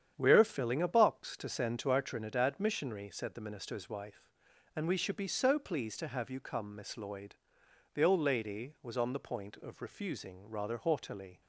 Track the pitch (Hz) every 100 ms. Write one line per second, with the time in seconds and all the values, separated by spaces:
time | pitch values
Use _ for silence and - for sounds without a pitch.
0 | _ - 131 170 220 - 120 131 170 233
1 | 208 - - - 123 - 117 117 139 131
2 | 135 113 110 123 131 - 208 - 139 104
3 | 101 - 117 113 107 104 - 113 92 107
4 | 104 - _ _ _ _ _ - 160 185
5 | - 190 196 - 262 294 - 156 110 -
6 | 151 127 117 131 - 120 104 104 98 -
7 | 101 98 101 - _ _ _ _ _ -
8 | 165 190 147 127 107 101 131 - 127 120
9 | 120 131 - 117 101 - - - 113 -
10 | 202 120 101 92 104 107 104 117 165 147
11 | - 104 95 90